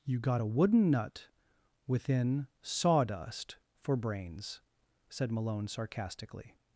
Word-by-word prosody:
"You 130 -4 -1
got 120 0 +1
a 115 - -1
wooden 190 - +5
nut, 120 -7 -1 0.6
within 130 +1 0
sawdust 140 - +1 0.2
for 140 -2 0
brains," 100 -4 -6 0.5
said 130 -4 -4
Malone 110 -2 -3
sarcastically. 110 +1 -8
120 Hz, 105 wpm, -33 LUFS, 110-140 Hz, 0.6 s, wooden